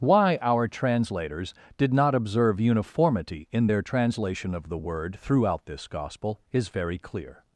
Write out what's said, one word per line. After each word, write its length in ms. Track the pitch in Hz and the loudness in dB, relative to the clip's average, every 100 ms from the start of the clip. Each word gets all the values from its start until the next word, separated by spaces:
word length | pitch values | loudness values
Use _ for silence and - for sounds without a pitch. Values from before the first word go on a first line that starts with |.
Why 380 | 127 202 196 160 | 6 6 6 2
our 260 | 120 120 117 | 2 2 0
translators 840 | - 131 120 113 95 78 78 92 - - - | 0 0 2 0 -2 -4 -6 -8 -10 -20 -2
did 160 | 139 | 2
not 220 | 131 143 | 4 4
observe 440 | 131 107 110 117 98 | 2 0 2 2 4
uniformity 880 | 117 110 101 - 165 107 82 82 80 | 2 2 0 0 2 0 -4 -10 -4
in 160 | 117 | 0
their 180 | 113 104 | 2 2
translation 720 | - 131 120 117 98 92 92 | 0 0 0 -2 -4 -4 -6
of 140 | 87 78 | -6 -6
the 80 | |
word 420 | 82 80 80 85 98 | -8 -6 -6 -6 -10
throughout 460 | - 139 107 82 | 0 2 2 -2
this 220 | - 73 - | -6 -14 -10
Gospel 520 | 82 73 - 104 107 _ | -10 -10 -8 -8 -8 _
is 180 | 127 101 | -4 -4
very 300 | 98 85 90 | -4 -4 -6
clear. 440 | - 101 64 - _ | -8 -10 -12 -18 _